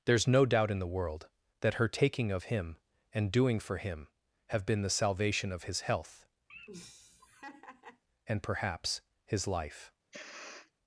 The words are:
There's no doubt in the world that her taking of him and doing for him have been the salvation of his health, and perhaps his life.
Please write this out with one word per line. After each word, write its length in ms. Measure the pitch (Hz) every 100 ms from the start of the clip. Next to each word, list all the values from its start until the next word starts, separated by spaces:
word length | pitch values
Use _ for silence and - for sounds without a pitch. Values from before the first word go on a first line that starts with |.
There's 220 | - 117 -
no 200 | 131 131
doubt 240 | 113 107
in 80 | 98
the 140 | 90
world 360 | 92 85 80 - _ _ _
that 160 | 113
her 120 | - 113
taking 440 | - 143 - 110
of 140 | 92
him 340 | - 113 82 80 _ _ _
and 200 | 110 104
doing 280 | 113 131 110
for 160 | - 92
him 320 | 101 80 69 _ _ _ _
have 180 | 113 95
been 160 | 107
the 80 | 98
salvation 640 | - 104 92 104 101 101
of 120 | 90
his 180 | - 90
health, 440 | - 101 - - _ _ _ - - 180 175 - - - - - 277 277 - 262 - - _ _ -
and 160 | 107
perhaps 580 | - 98 104 82 - - _ _
his 220 | _ 104 101
life. 460 | 90 76 - - _ _ - - - - - - _